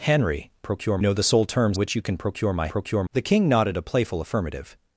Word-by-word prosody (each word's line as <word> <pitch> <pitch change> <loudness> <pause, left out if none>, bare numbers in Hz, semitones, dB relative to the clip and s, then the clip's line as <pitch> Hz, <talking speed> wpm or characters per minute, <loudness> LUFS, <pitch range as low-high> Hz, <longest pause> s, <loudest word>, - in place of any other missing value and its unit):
Henry, 135 - +1
procure 105 -3 -3
know 100 -1 +3
the 105 - 0
sole 110 +2 +5
terms 105 -2 +1
which 100 +3 -1
you 115 - -1
can 100 -3 -3
procure 100 +2 -3
my 80 -2 -2
procure." 100 +4 -2
The 130 - +1
king 205 -3 +3
nodded 110 - +3
a 90 - -3
playful 110 -3 -2
affirmative. - - -6
105 Hz, 220 wpm, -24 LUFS, 95-115 Hz, -, sole